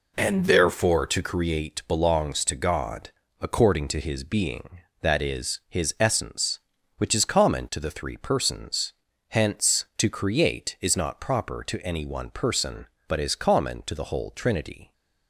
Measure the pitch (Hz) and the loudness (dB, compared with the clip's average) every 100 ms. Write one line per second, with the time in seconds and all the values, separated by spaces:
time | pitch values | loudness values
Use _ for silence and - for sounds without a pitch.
0 | _ - 110 139 175 90 90 - 92 82 | _ -2 2 2 4 6 4 4 2 2
1 | 69 - - 90 85 78 76 - - 82 | 2 -2 -2 -2 0 0 -2 -8 -4 2
2 | 82 80 73 71 - 65 90 76 58 55 | 4 4 0 0 -2 0 0 0 -2 -8
3 | - _ _ _ - - 113 78 71 80 | -14 _ _ _ -6 6 6 6 -2 -4
4 | 80 67 69 107 82 58 - - _ _ | -4 -6 -2 -2 -2 -6 -12 -20 _ _
5 | 82 73 71 65 - - _ 92 80 - | 0 2 0 -4 -6 -8 _ -2 -2 2
6 | 110 - - - - - _ _ _ _ | 2 2 -4 -4 -4 -6 _ _ _ _
7 | 104 110 - 190 208 69 62 - 76 - | 0 2 4 4 4 2 -4 -6 -6 -6
8 | 69 58 - 135 - 55 55 - - _ | -10 -10 -2 0 0 -4 -6 -4 -4 _
9 | _ _ _ 113 107 - - - - - | _ _ _ 2 2 2 0 0 -2 -2
10 | 110 - 98 120 135 60 - - 92 - | 0 0 -2 2 2 0 -8 -4 0 0
11 | 73 - - 123 - 120 - 110 92 82 | 0 -4 -2 -2 -2 -8 -6 -6 -4 -6
12 | 71 67 60 - 127 - 67 53 - _ | -4 -8 -8 -4 -2 0 -4 -8 -16 _
13 | _ 78 71 - - 185 65 60 - 78 | _ -2 -2 0 2 2 2 -8 -8 -8
14 | 67 71 50 - 123 95 - - - _ | -4 -4 -6 -4 -2 -2 -4 -16 -20 _
15 | _ _ | _ _